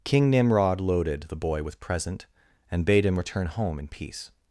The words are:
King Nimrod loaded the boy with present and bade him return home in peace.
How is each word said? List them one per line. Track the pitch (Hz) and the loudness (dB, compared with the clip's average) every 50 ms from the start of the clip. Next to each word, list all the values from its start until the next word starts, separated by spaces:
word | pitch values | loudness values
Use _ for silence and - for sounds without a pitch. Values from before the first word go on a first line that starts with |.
| _ | _
King | - 139 143 143 139 | 2 2 4 4 6
Nimrod | 135 127 123 120 110 104 98 92 92 95 | 4 4 4 4 4 4 4 2 0 0
loaded | 95 92 90 87 82 80 73 71 73 | 0 0 0 0 0 0 -4 -6 -8
the | - 82 | -10 -10
boy | 80 82 80 78 76 | -6 -4 -4 -4 -4
with | 76 78 - _ | -4 -8 -10 _
present | - - 90 82 - 85 92 - - _ _ _ _ _ _ _ _ _ | -6 -4 -4 -4 -4 -6 -8 -10 -12 _ _ _ _ _ _ _ _ _
and | 87 87 82 | -4 -2 2
bade | 92 104 101 101 | 4 4 4 4
him | 98 92 | 4 0
return | 90 87 - - 98 92 | 0 -2 -4 -4 -4 -4
home | 82 - 113 110 90 78 73 | -4 -4 -4 -4 -4 -4 -6
in | 71 | -10
peace. | 73 - - 80 71 - - - - _ _ _ _ | -12 -12 -12 -12 -12 -12 -16 -18 -18 _ _ _ _